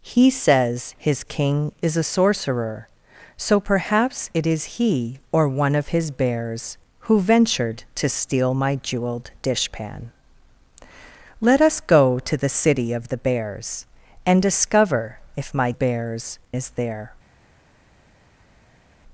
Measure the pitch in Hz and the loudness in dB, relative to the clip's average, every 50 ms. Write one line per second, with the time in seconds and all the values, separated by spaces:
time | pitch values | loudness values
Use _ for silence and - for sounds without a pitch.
0 | _ - - 240 254 262 254 - - - 143 131 127 120 120 123 - - - _ | _ 0 4 4 4 6 4 2 2 4 4 4 4 2 -2 -4 -8 -12 -18 _
1 | - 151 139 - - _ - - 143 139 143 147 151 151 - _ - 165 151 165 | -2 -2 -2 -2 -4 _ -4 -2 0 0 0 0 -2 -4 -6 _ -4 -2 -2 -2
2 | 156 - - 190 185 202 208 - - - 127 120 117 110 110 110 110 _ _ _ | -4 -2 0 2 2 2 2 0 -2 -4 -2 -2 -4 -6 -8 -10 -14 _ _ _
3 | _ _ - - - - _ - - - 214 202 196 - 202 185 - - 214 214 | _ _ -20 -20 -20 -20 _ -12 0 0 0 0 2 0 0 0 0 0 0 2
4 | 233 262 - - - - - 160 156 165 160 156 - - - - 240 226 175 127 | 0 0 -4 -8 -14 -4 -4 -2 0 0 0 -2 -4 -10 -4 -2 0 0 2 0
5 | 117 117 131 - _ _ - 160 156 143 131 139 143 139 143 147 143 - - 170 | -2 -4 -8 -12 _ _ 0 2 2 2 2 0 0 2 2 0 -2 0 -2 -2
6 | 165 151 135 - 135 123 120 117 117 117 113 117 - - - - _ _ _ _ | -2 -2 -2 -2 -2 -2 0 -4 -6 -6 -8 -8 -10 -12 -16 -18 _ _ _ _
7 | - - 220 208 185 196 226 233 233 220 - - 120 113 113 113 - - _ - | 0 2 2 2 4 4 6 4 4 2 2 -2 -2 -4 -4 -8 -14 -14 _ -4
8 | - 135 - - - - 139 127 127 127 131 135 135 139 139 131 - - - 120 | -2 -2 -2 -4 -6 -2 0 0 0 0 0 0 -2 -2 -2 -4 -6 -6 -6 -4
9 | 117 120 120 123 127 - - - - 131 123 - - - - - 110 104 101 101 | -4 -4 -6 -8 -10 -14 -18 -6 -4 -4 -2 -2 -4 -6 -8 -12 -12 -12 -12 -12
10 | 110 117 _ _ _ _ _ _ _ _ _ _ _ _ _ - - - - - | -14 -16 _ _ _ _ _ _ _ _ _ _ _ _ _ -20 -20 -20 -20 -20
11 | - - - - - - - - 220 233 262 277 311 311 - - - - 170 151 | -20 -20 -20 -20 -20 -20 -10 0 2 4 6 6 4 4 2 0 2 6 6 6
12 | 135 131 127 127 - - 165 143 - 139 - - - 160 143 131 120 117 120 117 | 6 6 2 -2 -2 -4 -4 -2 -2 -4 -4 0 2 2 2 2 0 -2 -4 -6
13 | 120 117 131 117 - 131 127 117 110 107 98 98 107 - - - - _ - - | -6 -6 -8 -4 -2 -2 -2 -2 -4 -6 -10 -10 -12 -12 -12 -14 -14 _ -20 -20
14 | - _ - - - 185 185 185 185 196 190 - - - - 214 214 185 151 117 | -20 _ -20 -4 0 2 2 4 4 2 0 0 -2 2 4 2 4 4 0 -2
15 | 113 110 - - - - - - 135 - - 139 123 123 123 - 139 127 120 117 | -4 -6 -12 -18 -20 -12 -10 -10 -10 -4 -2 -2 0 0 0 0 -2 0 0 -2
16 | 117 117 113 113 - - - - _ _ - 127 127 - - - 120 117 110 107 | -4 -6 -8 -8 -10 -12 -16 -18 _ _ -8 -8 -8 -6 -6 -6 -6 -4 -6 -10
17 | 107 - - - _ _ _ _ _ _ _ _ _ _ _ _ _ _ _ _ | -12 -14 -18 -20 _ _ _ _ _ _ _ _ _ _ _ _ _ _ _ _
18 | _ _ _ _ _ _ _ _ _ _ _ _ _ _ _ _ _ _ _ _ | _ _ _ _ _ _ _ _ _ _ _ _ _ _ _ _ _ _ _ _
19 | _ - | _ -20